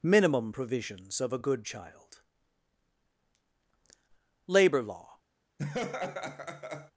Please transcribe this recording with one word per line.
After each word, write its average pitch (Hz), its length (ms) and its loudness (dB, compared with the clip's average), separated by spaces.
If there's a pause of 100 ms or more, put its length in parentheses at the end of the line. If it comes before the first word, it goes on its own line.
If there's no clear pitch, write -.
MINIMUM 156 480 4
PROVISIONS 110 680 -6
OF 127 140 -2
A 127 40 -4
GOOD 120 300 -2
CHILD - 560 -16 (2250)
LABOR 180 360 6
LAW. 90 300 -12 (1800)